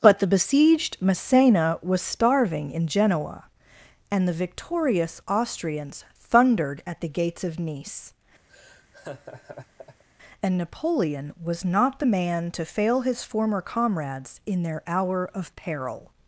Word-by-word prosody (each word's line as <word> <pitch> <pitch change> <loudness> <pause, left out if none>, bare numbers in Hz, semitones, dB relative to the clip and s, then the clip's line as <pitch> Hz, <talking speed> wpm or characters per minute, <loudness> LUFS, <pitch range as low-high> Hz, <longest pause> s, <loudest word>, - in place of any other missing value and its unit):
But 205 -2 +9
the 200 - +2
besieged 295 - +4
Massena 190 -3 +4
was 185 +1 0
starving 225 - +1
in 165 0 -2
Genoa, 190 -2 0 0.6
and 195 -3 +1
the 175 - 0
victorious 180 - -2
Austrians 165 -9 -3
thundered 225 - +4
at 175 -2 -10
the 170 - -4
gates 170 +3 -3
of 175 -2 -5
Nice, 155 -4 -8 2.3
and 185 -2 +1
Napoleon 170 - -3
was 170 +2 -4
not 250 +9 +2
the 290 - -2
man 175 -7 0
to 165 -2 -5
fail 225 +8 +1
his 250 -1 -2
former 215 -4 -1
comrades 155 - -4
in 185 -4 -2
their 160 -2 -5
hour 185 +1 -1
of 185 -3 -8
peril. 145 -7 -8
185 Hz, 125 wpm, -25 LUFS, 165-225 Hz, 2.3 s, But